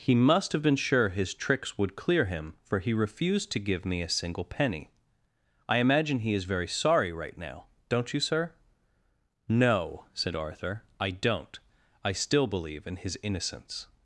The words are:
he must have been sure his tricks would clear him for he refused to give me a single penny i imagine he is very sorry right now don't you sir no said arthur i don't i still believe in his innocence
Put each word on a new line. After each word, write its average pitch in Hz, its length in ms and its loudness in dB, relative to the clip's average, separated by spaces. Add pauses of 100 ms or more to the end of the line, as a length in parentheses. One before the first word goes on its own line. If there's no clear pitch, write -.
he 127 140 4
must 147 380 6
have 151 100 -2
been 147 140 4
sure 123 320 2
his 92 260 -2
tricks - 420 -2
would 98 180 0
clear 175 300 0
him 82 380 -6
for 104 160 -2
he 120 120 -2
refused 165 600 -2
to - 80 -4
give 98 260 -2
me 90 160 -2
a 82 80 -6
single 87 340 -4
penny 95 460 -2 (800)
i 117 80 2
imagine 135 440 2
he 110 120 0
is 92 160 0
very 90 180 0
sorry 151 440 2
right 80 260 -10
now 76 300 -12 (200)
don't 120 240 -2
you 147 80 -2
sir 160 340 -2 (960)
no 113 580 2 (100)
said 87 200 -4
arthur 82 460 -6 (180)
i 98 120 0
don't 92 480 -2 (440)
i 101 100 -2
still 139 340 2
believe 80 400 -6
in 90 80 -6
his 92 260 -6
innocence - 680 -6 (160)